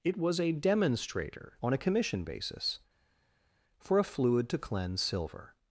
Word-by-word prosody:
It 180 +4 0
was 175 0 +1
a 170 -1 +3
"demonstrator" 165 - 0
on 120 +2 +1
a 135 - +2
commission 185 - +1
basis, 80 - -4 1.0
for 195 +1 +2
a 205 - +5
fluid 120 -6 +2
to - - 0
cleanse 95 -3 -3
silver. - - -3
150 Hz, 145 wpm, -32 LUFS, 120-185 Hz, 1.0 s, a